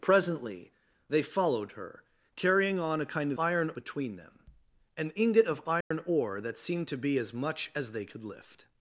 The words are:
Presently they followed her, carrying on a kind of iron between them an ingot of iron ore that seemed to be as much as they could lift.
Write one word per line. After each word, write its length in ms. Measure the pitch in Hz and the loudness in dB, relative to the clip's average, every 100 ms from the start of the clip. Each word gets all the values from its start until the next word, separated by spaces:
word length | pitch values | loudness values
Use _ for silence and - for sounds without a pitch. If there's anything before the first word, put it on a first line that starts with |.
Presently 680 | - 196 175 160 120 92 - _ _ _ _ | 6 6 4 -2 -6 -10 -14 _ _ _ _
they 120 | 151 | 0
followed 520 | 139 190 175 117 104 | 2 2 2 2 -2
her, 280 | - 92 - _ _ _ | -10 -12 -14 _ _ _
carrying 440 | - 185 190 196 190 | -2 2 4 2 0
on 200 | 160 156 | 0 -2
a 60 | |
kind 260 | 147 160 147 | -2 -2 -2
of 80 | 135 | 0
iron 340 | 165 175 160 | 0 2 -2
between 400 | - - 147 131 | -4 -8 -6 -6
them 240 | 92 78 _ - - _ _ _ - | -6 -16 _ -20 -20 _ _ _ -8
an 140 | 156 | -6
ingot 340 | 196 226 220 | 0 6 6
of 160 | 208 143 - | 4 0 0
iron 340 | 165 - 160 175 | -2 0 -4 2
ore 340 | 165 113 98 | 2 2 -2
that 160 | 113 - | -6 -2
seemed 300 | - 175 165 | -2 -2 -4
to 100 | 135 | -4
be 220 | 139 135 | 0 0
as 120 | 107 | -2
much 400 | 117 143 151 - | -4 -4 -4 -6
as 160 | 147 117 | -4 -6
they 140 | 110 | -6
could 200 | 98 117 | -8 -10
lift. 420 | 110 95 - - - _ | -12 -12 -18 -20 -20 _